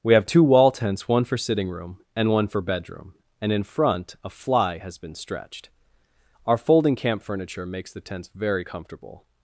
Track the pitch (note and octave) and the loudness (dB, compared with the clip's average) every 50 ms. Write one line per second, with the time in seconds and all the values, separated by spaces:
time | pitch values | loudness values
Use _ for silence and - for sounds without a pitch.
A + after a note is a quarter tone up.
0 | - A2+ A2+ A2 G2+ - - E3+ E3 C#3+ C3 C3 C3 C3 - - A#2 G2+ G2 - | 6 6 6 6 6 6 4 6 6 8 8 6 6 6 4 0 -4 -4 -4 -6
1 | - - A#2+ A#2+ B2 - C3 A#2 - - A2+ G2+ F#2+ F#2 F2+ E2+ E2+ F2 F#2+ _ | -2 0 0 0 2 0 -4 -6 -4 -4 -2 -2 -2 -4 -8 -10 -12 -14 -16 _
2 | _ _ _ A2+ A2 A2 A2 G#2+ G#2 G2+ - G#2 F2+ F#2 F#2 F2+ E2 - E2 D#2 | _ _ _ -2 0 2 2 2 0 0 -4 -6 -4 -4 -6 -6 -6 -12 -18 -18
3 | D2+ F#2 _ _ _ _ _ _ G#2+ G#2+ G#2+ G#2 G2+ - - - D#3 C3+ F#2+ F2+ | -20 -20 _ _ _ _ _ _ -4 -2 -2 -2 -4 -4 -2 0 0 0 0 -2
4 | F2+ - - _ - - - - - C3+ C3 A#2+ G2+ F2+ E2+ E2 F2+ F#2 F2 - | -6 -12 -18 _ -16 -16 -16 -12 -4 0 2 2 2 0 -4 -8 -12 -14 -14 -14
5 | - D#2+ D#2+ - - - F2+ - - _ - - - _ _ _ _ _ _ _ | -16 -16 -14 -16 -12 -10 -10 -10 -10 _ -18 -20 -20 _ _ _ _ _ _ _
6 | _ _ _ _ _ _ _ _ _ - A#2 A2+ - - D#3+ D#3+ D3+ D3+ C3 - | _ _ _ _ _ _ _ _ _ 0 0 0 4 4 4 6 6 2 0 0
7 | - A#2+ A2 G#2 - - G#2 G2 F#2 F2+ - G2 F2+ F2+ F#2 F#2 F#2 - - G2 | 0 -2 -2 -2 -4 -8 -8 -8 -8 -10 -10 -12 -10 -8 -8 -10 -10 -12 -16 -16
8 | _ - G2+ F#2 F2+ - _ F#2+ G#2+ G#2 G2+ F#2 F2 - - F2 E2 - - D2+ | _ -12 -12 -12 -12 -14 _ -6 -2 -2 -2 -2 -4 -6 -12 -12 -12 -14 -18 -18
9 | - - - - _ _ _ _ | -18 -20 -20 -20 _ _ _ _